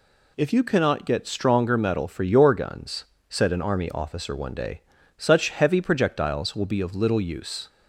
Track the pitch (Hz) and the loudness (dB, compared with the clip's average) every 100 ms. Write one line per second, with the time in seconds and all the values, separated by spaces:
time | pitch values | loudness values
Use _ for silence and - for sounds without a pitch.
0 | _ _ _ - 147 240 247 196 156 147 | _ _ _ -4 0 0 2 2 2 0
1 | - 120 - - 135 120 117 117 101 82 | -2 -2 -2 0 4 4 4 2 2 0
2 | 71 - 92 120 147 95 50 50 - - | -4 -4 2 6 6 4 -4 -8 -12 -12
3 | - _ _ - 98 87 95 95 85 - | -14 _ _ -2 0 0 -2 -2 -2 -6
4 | 76 87 - 69 69 - 55 - _ _ | -8 -8 -8 -8 -6 -8 -8 -10 _ _
5 | _ _ - 160 - - 151 185 180 147 | _ _ 2 2 2 0 2 2 0 0
6 | 104 - 76 73 - 104 98 101 92 95 | 0 0 -4 -2 -6 -4 -4 -2 -4 -2
7 | 110 113 90 78 - - - _ | 0 0 -2 -8 -10 -12 -14 _